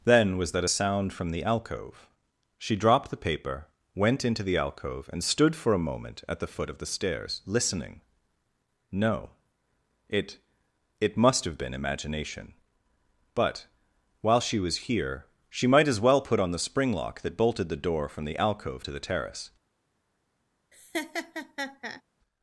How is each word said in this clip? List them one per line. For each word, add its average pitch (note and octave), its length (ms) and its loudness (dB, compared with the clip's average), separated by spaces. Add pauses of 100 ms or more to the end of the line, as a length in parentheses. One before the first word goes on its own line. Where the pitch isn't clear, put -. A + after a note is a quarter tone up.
Then G#2+ 340 6
was F2+ 140 -2
that F2+ 140 2
a F2+ 40 0
sound G2+ 460 0
from E2+ 180 -4
the E2 120 -4
alcove? D#2+ 640 -4 (500)
She - 200 0
dropped A2+ 340 4
the - 60 -8
paper, C#2+ 500 -4 (280)
went A2+ 300 2
into A2+ 180 0
the F#2 140 0
alcove C#2 560 -4
and E2+ 120 -4
stood D#3+ 320 4
for A2+ 160 2
a F#2+ 60 4
moment A#1 500 -6
at - 100 -4
the - 80 -4
foot D2+ 240 -8
of C#2 80 -14
the - 80 -8
stairs, - 600 -4
listening. F#2+ 540 -2 (880)
No F#2+ 400 -2 (800)
it - 300 -2 (640)
it G#2+ 180 0
must B2+ 260 4
have D#2 140 -6
been C2 160 -6
imagination. C#2+ 800 -6 (800)
But, - 320 0 (560)
while A#2 180 4
she - 180 -2
was F2+ 300 -4
here, C2+ 380 -4 (240)
she - 160 0
might C#3+ 200 8
as A2+ 140 0
well C3 220 6
put G#2+ 180 0
on F2+ 100 2
the E2+ 80 -2
spring C3 360 -2
lock A#1+ 260 -6
that - 160 -6
bolted A2+ 320 2
the E2 80 -2
door D2+ 320 -2
from D2+ 160 -8
the D2+ 140 -4
alcove F2 460 -2
to D2 100 -10
the C#2+ 80 -8
terrace. C2 500 -6 (3000)